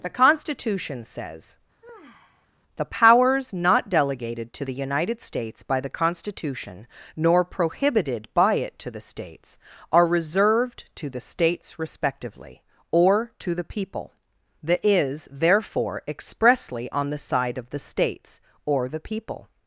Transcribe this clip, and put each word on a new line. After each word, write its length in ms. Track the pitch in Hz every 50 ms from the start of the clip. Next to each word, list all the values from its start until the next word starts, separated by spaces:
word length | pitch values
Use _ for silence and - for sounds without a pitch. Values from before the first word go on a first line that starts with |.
The 80 | - 269
Constitution 920 | - - 254 277 320 294 - - 294 - - 226 202 190 - - 143 123 113
says, 560 | - - 131 107 85 80 82 - - - _ _ _ _ _ - 466 466 415 320 247 - - _ _ _ _ _ _ _ _ _ _ _
"The 100 | - 151
powers 640 | _ - - 233 226 233 247 247 254 269 269 254 -
not 380 | - 175 175 180 202 247 - 196
delegated 640 | 185 160 143 139 135 123 123 117 117 117 113 117 -
to 100 | -
the 140 | 139 135 127
United 460 | 131 135 135 139 147 175 196 233 -
States 420 | - - - 131 117 110 - - -
by 180 | - 135 131
the 80 | 135 139
Constitution, 960 | - - 165 165 175 - - 208 196 - - 147 131 - - - 92 92 113 _ - - - - _
nor 280 | 160 156 165 170 180 175
prohibited 840 | _ - - 175 160 - - 277 285 247 220 160 143 123 110 110 _ _
by 200 | 175 185 214 208
it 220 | 151 123 - _
to 140 | - - 131
the 100 | 110 107
States, 560 | - - - - 95 85 80 - - - - _ _ - - - - _
are 140 | - 170 175
reserved 880 | 165 170 170 160 156 156 190 202 214 220 233 247 247 - - - _ _
to 120 | - - 143
the 120 | 131 123
States 580 | - - - - 165 170 175 - - - - -
respectively, 840 | 160 - - - - 139 - _ - 113 - - 139 139 127 _ _ _ _ _ _ _
or 420 | - 170 175 185 196 214 233 226 _ _
to 160 | - 180 170
the 80 | 170 170
people." 500 | _ - 214 190 _ - 104 78 - _ _ _ _ _ _ _ _ _ _
The 180 | - 147 175 - -
is, 400 | 208 202 185 147 135 139 147 - -
therefore, 720 | 139 135 160 170 185 214 202 - - 131 117 101 90 - _
expressly 840 | - 151 - - - - _ 220 233 254 240 - - 127 117 120 -
on 180 | - 143 143 143
the 80 | 147
side 400 | 143 - - 147 127 127 123 120
of 140 | 127 117 _
the 80 | - 143
States, 600 | - - - - 175 127 92 - _ - - - _ _ _ _ _
or 240 | - 143 135 123
the 140 | 131 147 160
people. 480 | _ - 214 220 _ - 113 - 98 _ _ _ _